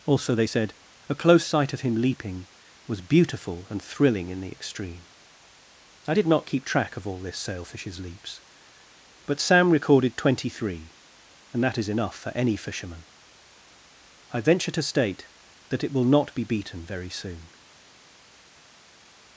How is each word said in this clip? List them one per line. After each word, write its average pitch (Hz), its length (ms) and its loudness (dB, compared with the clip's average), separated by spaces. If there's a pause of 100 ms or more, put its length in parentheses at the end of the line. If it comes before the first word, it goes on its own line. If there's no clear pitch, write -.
Also 135 300 2
they 110 120 2
said 110 280 -2 (340)
a 139 80 -4
close 170 300 6
sight 143 280 0
of 123 80 -8
him 120 140 0
leaping 110 520 -2 (400)
was 101 140 -6
beautiful 104 680 2
and 101 120 -8
thrilling 104 480 2
in 92 100 -8
the 95 120 -8
extreme. 87 520 -12 (1040)
I 151 60 0
did 185 140 4
not 160 200 4
keep 131 180 -4
track - 320 -2
of 92 100 -8
all 95 140 -6
this 92 180 -8
sailfish's 90 640 -10
leaps, 87 400 -14 (880)
but 143 140 -2
Sam 180 300 6
recorded 139 460 4
twenty 127 320 0
three, 85 460 -6 (580)
and 120 100 0
that 123 160 0
is 104 100 -2
enough 107 280 -2
for - 180 -10
any 120 220 0
fisherman. 87 480 -12 (1300)
I 120 80 -2
venture 165 320 2
to 165 100 -2
state 113 460 -2 (420)
that 131 140 -2
it 139 80 -4
will 131 120 2
not 139 300 4
be 117 100 -4
beaten 101 420 -6
very 92 240 -10
soon. 85 400 -12 (1900)